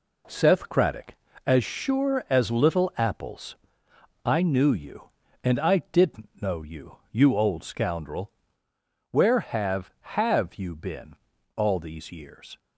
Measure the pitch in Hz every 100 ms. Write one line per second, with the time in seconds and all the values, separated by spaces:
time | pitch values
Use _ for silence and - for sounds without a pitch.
0 | _ _ - - 151 180 - - 92 60
1 | - - _ - - 131 - - - 269
2 | 277 269 - 131 104 117 151 180 180 -
3 | 113 - 64 - - - _ _ _ _
4 | _ _ - 147 180 131 143 101 71 -
5 | - _ _ _ 127 123 160 190 - 175
6 | 180 - - _ 98 85 78 78 - -
7 | _ 113 139 104 107 82 - - 98 85
8 | 73 76 113 _ _ _ _ _ _ _
9 | _ 131 202 247 - 113 98 95 - _
10 | - - 233 160 87 - 92 78 - 73
11 | 69 73 _ _ _ - 107 92 80 80
12 | - 82 69 73 - - _